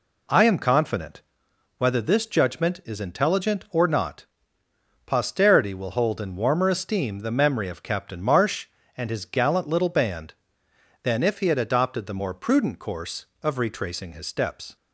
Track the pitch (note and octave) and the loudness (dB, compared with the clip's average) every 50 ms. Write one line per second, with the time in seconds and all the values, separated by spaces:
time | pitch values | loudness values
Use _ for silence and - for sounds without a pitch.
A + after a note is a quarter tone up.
0 | _ _ _ _ _ - C#3 D3+ - - G3+ D3 - B2+ B2+ D3 D#3 - - F#2 | _ _ _ _ _ 2 4 4 6 6 4 2 2 4 4 4 2 0 -4 -4
1 | D#2+ D2+ - - _ _ _ _ _ _ _ _ _ _ _ _ B2 B2+ B2 B2 | -4 -8 -12 -20 _ _ _ _ _ _ _ _ _ _ _ _ 0 0 2 0
2 | G#2+ B2+ F#3+ A3+ - - - E3 C3+ B2 - - E3 F3 F3+ - _ - A2 G2 | 0 2 0 0 0 0 2 2 2 2 0 -2 -2 -2 -2 -4 _ -10 -8 -6
3 | G#2 F2+ - - C3+ D#3 F#3 G3 F#3 A3 G#3 F#3+ - _ - D#3+ F3 E3+ D#3 B2 | -6 -8 -2 0 0 2 2 0 0 -2 -4 -4 -6 _ 2 2 2 4 2 0
4 | F2 D2 - - - _ _ _ _ _ _ _ _ _ _ _ _ _ _ _ | -2 -2 -6 -14 -20 _ _ _ _ _ _ _ _ _ _ _ _ _ _ _
5 | _ - C#3+ B2 A#2 - - - F#3+ G#3 G3 D3+ A#2 G2+ F#2+ F#2+ F#2+ F#2 - B2 | _ -2 0 0 0 -2 0 2 4 6 6 6 4 2 -6 -6 -8 -4 0 0
6 | A#2+ A2+ G#2+ G2+ G#2 F#2+ F2+ F2+ G#2+ C3 D3+ F3 F#3 F#3+ F3+ - - - A3 G3 | 0 0 0 -2 -6 -6 -4 0 0 0 2 2 2 0 0 -2 -2 -4 -2 -2
7 | C#3+ A2 G2+ G2 G2+ A2+ A#2 C3 C#3+ D3 C#3 A#2 G2+ F2+ E2+ - - - A2 G2 | -2 -2 -4 -6 -4 -2 2 2 2 2 2 0 -4 -4 -8 -10 -4 -4 -4 -4
8 | - - F#2 F2 F#2 A#2 C#3 E3+ G3+ G3+ - - - _ _ _ _ _ _ - | -4 -8 -10 -4 0 4 4 4 4 2 -2 -8 -12 _ _ _ _ _ _ -8
9 | B2 A2 A2+ G#2 - _ - B2+ B2 C3+ E3 F#3 D#3+ D3 D#3+ F3 F3+ E3+ - D#3 | -6 -4 -4 -6 -8 _ 0 0 2 2 2 0 -2 0 0 0 0 2 2 0
10 | B2+ G#2 F2+ E2 D#2+ D#2+ - _ _ _ _ _ _ _ _ _ _ _ _ _ | 0 0 -2 -6 -10 -14 -18 _ _ _ _ _ _ _ _ _ _ _ _ _
11 | _ B2+ A2+ A2+ D3 G3 G#3 - G3 F3 D#3 C3 A#2 A2 C3 B2 B2+ B2 - A#2+ | _ -2 0 2 2 0 0 0 0 0 2 0 0 2 2 2 2 0 -2 -8
12 | G2 - G2 G2 G2 F#2 F2+ _ - - C4 C#4+ A#3 C#3+ G2 - - A2 F#2 E2 | -6 -6 -6 -4 -4 -4 -6 _ 0 2 2 2 2 0 -4 -6 -8 -6 -6 -6
13 | E2+ - - - - _ _ _ - D#3 D3 B2+ A#2+ A2 - - G2+ F2 E2+ - | -6 -8 -10 -12 -14 _ _ _ -4 -4 -2 0 -2 -4 -2 -4 -6 -6 -6 -8
14 | F#2+ E2+ E2 E2+ D#2 - - - B2 E2+ - - - - - _ _ _ | -10 -12 -12 -12 -12 -8 -4 -2 -4 -4 -4 -10 -20 -20 -20 _ _ _